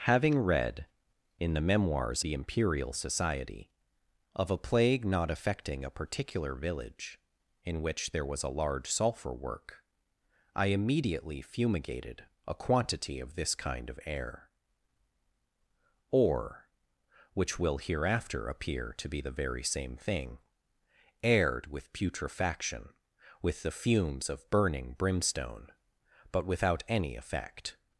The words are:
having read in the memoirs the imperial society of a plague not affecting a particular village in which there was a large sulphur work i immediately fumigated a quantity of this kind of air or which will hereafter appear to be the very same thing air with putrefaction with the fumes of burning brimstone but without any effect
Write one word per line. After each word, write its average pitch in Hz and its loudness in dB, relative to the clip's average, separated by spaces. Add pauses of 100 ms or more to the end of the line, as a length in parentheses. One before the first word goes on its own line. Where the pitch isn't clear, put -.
having 139 6
read 76 2 (520)
in 85 2
the 76 2
memoirs 78 2
the 76 -2
imperial 69 0
society 69 -4 (640)
of 95 0
a 92 4
plague 120 4
not 87 2
affecting 76 -4
a 65 -8
particular 76 -4
village 69 -6 (420)
in 82 -2
which 78 -2
there 76 -2
was 69 -4
a 71 -2
large 69 -2
sulphur 110 0
work 60 -10 (720)
i 98 4
immediately 101 2
fumigated 73 -2 (240)
a 73 -2
quantity 82 0
of 64 -10
this - 0
kind 62 -6
of - -12
air 67 -6 (1600)
or 78 4 (680)
which - 0
will 76 4
hereafter 78 -2
appear 62 -4
to - -10
be 73 -4
the 69 -6
very 64 -4
same 65 -4
thing 65 -4 (840)
air 87 4
with 73 -10
putrefaction - -4 (480)
with 85 0
the 80 0
fumes 85 2
of 69 -8
burning 69 2
brimstone 71 0 (600)
but 85 2
without 90 2
any 82 0
effect - -8 (240)